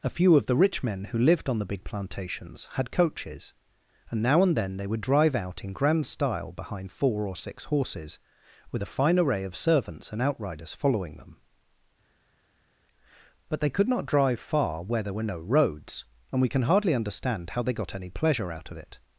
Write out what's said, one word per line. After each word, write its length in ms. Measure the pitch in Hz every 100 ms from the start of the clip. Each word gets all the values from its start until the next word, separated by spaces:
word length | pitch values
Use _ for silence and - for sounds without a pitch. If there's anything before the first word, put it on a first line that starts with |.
A 60 | 135
few 260 | - 185
of 120 | 156 110
the 80 |
rich 280 | 127 196 -
men 220 | 120 98
who 140 | 98 113
lived 280 | 131 170 -
on 120 | 113
the 60 |
big 180 | 98 98
plantations 840 | - 104 98 - 92 - 87 - -
had 200 | - 123
coaches; 600 | - 170 - - 87 - _ _ _ _ _ -
and 100 | 113
now 220 | 117 156
and 160 | 190 131
then 200 | 95 95
they 100 | 101
would 140 | 113
drive 340 | 113 143 156
out 280 | 127 92 -
in 100 | 98
grand 340 | 92 143 160 147
style 440 | - 139 90 82
behind 400 | 87 - 101 95
four 360 | - 139 104 104
or 80 |
six 300 | 92 107 -
horses, 520 | - 147 131 85 76 - _ _ _ - -
with 100 | 117
a 140 | 101
fine 240 | - 147 180
array 240 | 156 101
of 120 | 95
servants 560 | - 165 156 104 78 -
and 80 | 107
outriders 540 | 135 139 101 78 80
following 440 | - 139 113 85 78
them. 220 | 62 78 _ _ _ _ _ _ _ _ _ _ _ _ _ _ _ _ _ - - _ _
But 120 | 151
they 100 | 147
could 180 | - 127
not 180 | - 135
drive 340 | 147 135 123
far 420 | - 156 104 80
where 220 | 95 117
there 100 | 101
were 180 | 98 110
no 60 | 87
roads, 680 | 85 143 120 76 - - - _ _
and 100 | 127
we 60 | 127
can 140 | 135
hardly 320 | 120 190 202
understand 560 | 123 113 - 127 104 85
how 120 | 123
they 100 | 120
got 220 | 113 95
any 160 | 101 92
pleasure 400 | - 160 143 92
out 220 | 82 -
of 40 | 82
it. 220 | - - _